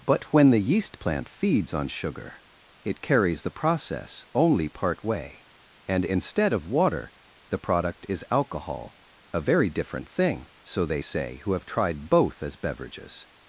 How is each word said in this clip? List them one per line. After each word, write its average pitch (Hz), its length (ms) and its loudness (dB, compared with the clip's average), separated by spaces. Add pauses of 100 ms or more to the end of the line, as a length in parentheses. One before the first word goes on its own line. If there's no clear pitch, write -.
But - 280 0
when 147 180 10
the 110 100 6
yeast 165 380 0
plant 73 300 -2
feeds 120 440 0
on 73 140 0
sugar - 540 -8 (420)
it 101 180 -4
carries 95 420 2
the 90 80 -2
process - 840 -4
only 123 340 4
part - 360 -2
way 85 420 -6 (420)
and 92 180 2
instead 110 480 0
of 80 140 -2
water 107 440 0 (380)
the 98 80 -2
product 87 500 -2
is 95 240 -4
alcohol, 78 680 -4 (360)
a 85 80 -2
very 123 280 2
different 71 380 -6
thing, 117 400 -2 (160)
so - 220 -2
they 76 160 -2
say 67 440 -6
who 95 100 0
have 87 120 -2
tried 82 420 -2
both 143 360 2
as 71 120 -6
beverages. - 720 -10 (220)